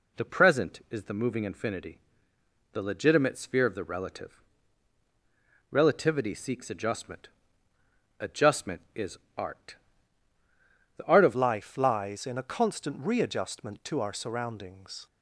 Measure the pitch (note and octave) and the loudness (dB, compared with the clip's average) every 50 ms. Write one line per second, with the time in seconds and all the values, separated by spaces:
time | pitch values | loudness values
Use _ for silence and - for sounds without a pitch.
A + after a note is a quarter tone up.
0 | _ _ _ - A2+ - - - F3 F#3+ D3+ B2+ F#2+ - - - - _ - G#2+ | _ _ _ -8 -8 -8 4 6 6 8 8 4 -2 -4 -6 -14 -14 _ -10 -8
1 | - - G#2 G2+ A#2 A#2+ G#2 A2+ G#2+ G2 F2+ - - A#2 G2 F2+ - E2 D#2 _ | -6 -6 -4 -2 -2 0 0 -2 -4 -4 -6 -4 -4 -4 -4 -6 -8 -10 -16 _
2 | _ _ _ _ _ _ _ _ _ _ _ _ _ _ _ G#2 G2 G2+ F#2+ F2 | _ _ _ _ _ _ _ _ _ _ _ _ _ _ _ -6 -4 -4 -4 2
3 | - D3+ D#3+ D#3 C3+ B2+ - - - - - C3 B2+ A2+ F2+ G2+ F2 - F2 F2+ | 4 6 6 6 4 2 -2 -6 -10 -2 0 2 2 2 0 -4 -8 -6 -6 -6
4 | F#2 F2+ - - - - _ _ _ _ _ _ _ _ _ _ _ _ _ _ | -6 -8 -10 -12 -16 -16 _ _ _ _ _ _ _ _ _ _ _ _ _ _
5 | _ _ _ _ _ _ _ _ _ _ _ _ _ _ - C3+ D#3 D#3 - - | _ _ _ _ _ _ _ _ _ _ _ _ _ _ 2 4 4 4 4 4
6 | - D#3+ D#3 C#3+ A2 G#2 F#2 - - - B2 - - - G#2+ - - A2+ A2+ - | 0 0 0 0 -4 -4 -6 -6 -6 -6 -6 -6 -6 -12 -8 -4 -2 -2 -2 -4
7 | - - F2 - - - _ _ _ _ _ _ _ _ _ _ _ _ _ _ | -8 -14 -16 -16 -18 -20 _ _ _ _ _ _ _ _ _ _ _ _ _ _
8 | _ _ _ _ G#2+ G2 - - D3 D3+ C#3 - - G#2 F2 D#2+ - _ _ A2 | _ _ _ _ -10 -10 0 6 6 6 6 4 -4 -8 -8 -8 -12 _ _ -6
9 | G2+ F2 - - _ _ _ - G2+ D#2+ - _ _ - - _ _ _ _ _ | -6 -6 -8 -14 _ _ _ -6 -6 -6 -8 _ _ -20 -20 _ _ _ _ _
10 | _ _ _ _ _ _ _ _ _ _ _ _ _ _ _ _ _ _ _ - | _ _ _ _ _ _ _ _ _ _ _ _ _ _ _ _ _ _ _ -12
11 | - - D#3+ G3+ F#3 C#3 A2 B2+ B2+ B2 A2+ G#2 - - - C3+ C3+ C3 A2+ G#2 | 0 6 8 8 8 8 4 4 2 2 2 -2 -4 -10 -2 2 2 2 2 2
12 | G2 G2+ G2+ G#2 - C3+ B2 B2+ B2+ - - - A#3+ G#3+ - - - - C#3+ - | -2 -6 -8 -8 -8 -6 -6 -6 -6 -8 0 0 0 0 0 -4 -6 -6 -6 -4
13 | C3 F#3 A#3+ A#3+ D#3+ G#2+ - A2 - - - - - A2 G#2 - _ - D#3+ C#3 | -2 0 2 2 0 0 -2 -4 -4 -4 -8 -10 -10 -12 -12 -10 _ -4 -2 -2
14 | G#2+ G2+ F#2+ - - A#2+ A2+ A#2+ A#2+ A#2+ A2+ G2+ G2+ F2+ F#2+ F#2+ F#2+ - - - | -2 -2 -4 -6 -8 -6 -4 -4 -4 -6 -8 -10 -14 -16 -16 -18 -18 -16 -16 -16
15 | - _ _ _ | -16 _ _ _